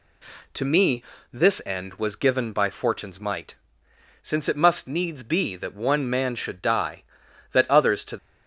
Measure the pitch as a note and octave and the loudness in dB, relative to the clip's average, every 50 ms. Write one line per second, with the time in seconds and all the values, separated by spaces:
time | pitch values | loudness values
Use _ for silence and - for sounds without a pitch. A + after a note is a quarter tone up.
0 | _ _ _ _ - - - - - _ _ - C3+ C#3 D3 F#3 G3+ D#3+ B2 A#2+ | _ _ _ _ -20 -20 -20 -20 -20 _ _ -4 -2 2 2 4 4 2 0 -2
1 | _ - - - _ _ - A#2+ D#3 G3+ F#3+ - - - F#2+ F#2 F#2 F#2+ - - | _ -18 -20 -20 _ _ -2 4 4 4 4 2 -4 -4 -6 -6 -6 -8 -6 -2
2 | A2 G#2+ - - - C3+ B2 B2+ A#2+ A2+ G#2 G#2+ G2+ G2+ - - - A#2+ A2 - | -2 -2 -2 2 2 2 2 2 -2 -2 0 0 0 0 0 0 0 0 0 0
3 | - G2 F2 F2+ G#2 G#2 G2 E2+ - - - _ _ _ _ _ _ _ _ _ | -6 -12 -12 -6 -4 -4 -4 -4 -6 -14 -20 _ _ _ _ _ _ _ _ _
4 | _ _ _ _ _ - D#3 D#3 D3 - D3 D3 D#3+ F3 E3 - - C3 C#3 E3+ | _ _ _ _ _ -2 -2 0 0 -2 0 4 4 4 4 2 -4 -4 -4 -4
5 | F3+ E3+ D#3 C3 B2 A#2 D#3 F#3+ F#3 A2+ F#2 F2+ F#2+ F#2 - G2+ A2 C3 C#3+ D3 | -4 -4 -6 -10 -6 -2 -2 -2 -2 -2 -6 -6 -8 -8 -8 -4 0 0 0 0
6 | C#3 B2 B2+ B2+ C3+ B2+ B2 - - - F#2+ - - A#2 A2+ G#2+ F2 D2+ D#2+ - | 0 -2 -2 -2 -2 -2 -4 -6 -8 -8 -10 -4 -2 0 0 0 -2 -4 -6 -12
7 | _ _ _ _ _ _ _ - _ _ - C3 B2+ - C3+ D3+ C3+ A#2+ G#2 - | _ _ _ _ _ _ _ -20 _ _ 2 2 4 6 4 6 6 4 0 0
8 | - - A#2+ G2+ _ _ _ _ _ | -4 -10 -10 -12 _ _ _ _ _